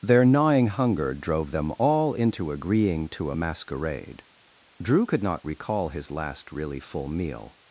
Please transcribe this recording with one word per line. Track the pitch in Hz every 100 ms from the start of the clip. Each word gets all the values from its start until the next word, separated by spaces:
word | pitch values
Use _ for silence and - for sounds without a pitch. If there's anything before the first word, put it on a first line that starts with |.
Their | 101 123
gnawing | 123 139 156 139 117
hunger | 101 123 85 69
drove | 71 76 80 73
them | 78 76 -
all | 135 156 156
into | 120 117 - 82
agreeing | 73 85 110 104 82 78
to | - 76
a |
masquerade. | 80 82 80 - 69 80 67 50 - _ _ _ _ _ _
Drew | 87 156
could | 233 123
not | 98 80
recall | 76 78 - 107 85
his | 76 71
last | 73 76 69 -
really | 73 76 69
full | - 80 69
meal. | 80 85 57 57 _ _